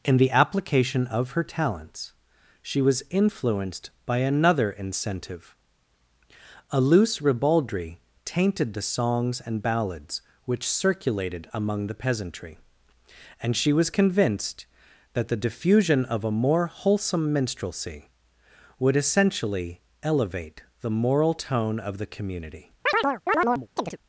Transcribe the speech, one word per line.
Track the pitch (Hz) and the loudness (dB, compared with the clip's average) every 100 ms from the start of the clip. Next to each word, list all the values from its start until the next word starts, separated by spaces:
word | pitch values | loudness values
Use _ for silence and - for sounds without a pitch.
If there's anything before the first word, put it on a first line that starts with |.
In | 143 131 | 4 4
the | 131 | 6
application | 123 147 196 - 139 127 131 | 6 4 2 0 0 2 -2
of | 123 110 127 | -2 -2 -2
her | 170 | -4
talents | 165 - 151 82 80 - - _ _ _ _ _ | -4 -2 -4 -4 -12 -16 -16 _ _ _ _ _
she | - 139 | -6 2
was | 135 127 - | 2 2 -2
influenced | 185 208 - 123 101 95 - - _ - | 0 0 0 -2 0 -4 -8 -14 _ -4
by | 123 | -2
another | 131 143 165 156 104 | 0 4 4 4 0
incentive. | 98 95 92 113 95 - 87 - _ _ _ _ _ _ _ _ - - - _ | -2 -6 -4 -4 -6 -8 -14 -14 _ _ _ _ _ _ _ _ -20 -20 -20 _
A | 135 | 0
loose | 131 175 220 - | 6 6 6 2
ribaldry | 147 120 143 165 120 95 82 85 _ _ | 0 2 2 2 0 -6 -6 -12 _ _
tainted | - 175 196 190 123 | -6 0 0 0 -4
the | 104 | -2
songs | - - 120 120 123 123 | -4 -2 0 0 0 -4
and | - 110 | -4 -4
ballads | 113 113 101 82 73 - _ _ | -2 -2 -2 -6 -10 -12 _ _
which | - 123 - | -6 -4 -2
circulated | - 190 185 - 101 92 87 - | 0 0 0 -2 -2 -2 -6 -8
among | 113 107 104 | -4 -2 -2
the | 101 | -4
peasantry, | 107 127 113 90 - 85 - _ _ _ _ _ - - - | -4 -2 -2 -6 -10 -16 -18 _ _ _ _ _ -20 -20 -6
and | 120 | -2
she | 120 147 | 0 2
was | 147 165 | 2 2
convinced | - 196 185 156 101 - - - _ _ _ _ | 2 2 4 2 0 -6 -10 -20 _ _ _ _
that | 120 117 | -6 -2
the | 113 | -2
diffusion | 117 - 175 208 170 135 | -2 -2 4 4 6 2
of | 123 113 | 0 -2
a | 110 | -2
more | 107 127 165 | 0 2 2
wholesome | 170 - 196 202 - 170 156 | -2 -2 0 0 0 -2 0
minstrelsy | 147 127 - 95 - 90 76 _ _ _ _ _ - - _ | 0 0 -4 -8 -6 -10 -12 _ _ _ _ _ -20 -20 _
would | 131 | 0
essentially | 135 139 - 196 - 107 98 87 85 _ _ | 2 2 4 2 2 -4 -4 -6 -10 _ _
elevate | 151 151 104 90 78 - - _ | -2 0 0 -4 -10 -18 -20 _
the | 117 | -4
moral | 110 120 139 160 | 0 2 2 2
tone | 160 - 123 110 110 | 0 -2 -2 0 -4
of | 98 98 | -6 -8
the | 104 | -10
community. | - 101 90 78 71 - _ - 466 285 247 - 415 349 247 - - 185 - | -8 -8 -6 -10 -14 -20 _ -2 0 0 -2 -2 0 2 0 -4 -6 -6 -10